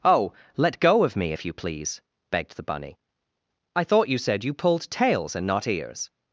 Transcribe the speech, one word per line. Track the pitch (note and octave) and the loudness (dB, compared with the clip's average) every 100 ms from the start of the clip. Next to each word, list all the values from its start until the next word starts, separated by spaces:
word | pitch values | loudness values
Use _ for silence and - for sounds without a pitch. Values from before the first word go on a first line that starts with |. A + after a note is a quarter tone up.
"Oh, | F#3 D#3+ F#2+ - _ - | 4 4 2 -6 _ 0
let | E3 - | 0 4
go | E3 A3+ | 4 4
of | D3+ | 2
me, | G#2 E2+ | 0 -2
if | D#2 | -4
you | E2+ | -8
please!" | D#2+ F2+ D#2 D2+ - _ _ _ | -8 -8 -6 -8 -12 _ _ _
begged | F2+ D#2 - | -4 -4 -12
the | |
bunny. | E2+ D2 C#2+ - _ _ _ _ _ _ _ | -8 -8 -8 -16 _ _ _ _ _ _ _
"I | F3+ | -4
thought | E3+ G#3+ G#3 | 2 2 4
you | B2+ | 0
said | - G2+ | 0 0
you | A#2+ | -2
pulled | C#3+ F3+ E3+ - | 0 0 0 -4
tails | - B3+ B2+ D#2 | 0 0 2 -2
and | F2+ F#2 | -4 0
not | G2 A2+ | 0 -2
ears." | F#2 B1 - - _ _ | -4 -6 -12 -16 _ _